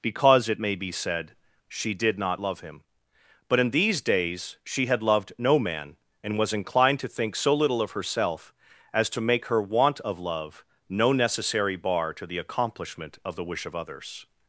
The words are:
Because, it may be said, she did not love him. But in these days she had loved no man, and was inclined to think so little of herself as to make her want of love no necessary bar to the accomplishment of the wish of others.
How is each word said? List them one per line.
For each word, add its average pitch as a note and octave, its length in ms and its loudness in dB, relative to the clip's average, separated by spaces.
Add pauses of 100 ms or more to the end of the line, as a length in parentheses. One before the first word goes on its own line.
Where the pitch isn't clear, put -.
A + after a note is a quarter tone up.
Because, C3 480 6
it A2 100 -2
may G#2 160 -2
be F#2 160 -6
said, E2+ 420 -4 (340)
she - 260 -6
did G#2 240 0
not F#2 240 -2
love G2 220 -4
him. D2+ 200 -16 (680)
But B2 120 4
in B2 120 2
these F3+ 300 0
days F2+ 640 -2
she - 220 -4
had A#2+ 180 0
loved G#2+ 340 2
no C3+ 220 4
man, D#2+ 380 -4 (260)
and G#2+ 140 -2
was G#2+ 160 2
inclined B2+ 460 2
to B2+ 80 -6
think A2 280 -4
so C#3+ 180 2
little C#3 280 2
of G#2 100 -2
herself F#2 640 -4 (400)
as A2 160 2
to A#2 120 -4
make A#2+ 240 2
her A2+ 160 2
want A#2+ 400 2
of F#2 180 -6
love D#2+ 440 -6 (260)
no A2 220 4
necessary A2 640 0
bar E2+ 380 -2
to - 120 -12
the E2+ 140 -6
accomplishment E2+ 840 -6
of D#2+ 120 -6
the F#2 80 -6
wish E2+ 220 -6
of D#2+ 100 -8
others. D#2 500 -10 (240)